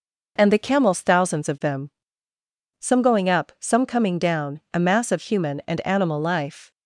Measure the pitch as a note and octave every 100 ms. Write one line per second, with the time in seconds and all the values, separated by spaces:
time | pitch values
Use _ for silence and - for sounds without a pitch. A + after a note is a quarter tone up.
0 | _ _ _ - G#3 G#3+ - C#4+ A#3 F3
1 | - F3+ F#3 D#3 D3+ C#3+ D3+ C3+ C#3+ _
2 | _ _ _ _ _ _ _ _ - B3+
3 | B3 A3 F#3 F3+ - _ - A#3 C4 A#3+
4 | G3+ F3 F3 E3 C#3+ D3+ _ E3+ F3 G#3
5 | A#3+ F3 - G#3 D#3 C#3+ - E3 - G3
6 | F3 D3 D#3+ F3 D3 - - _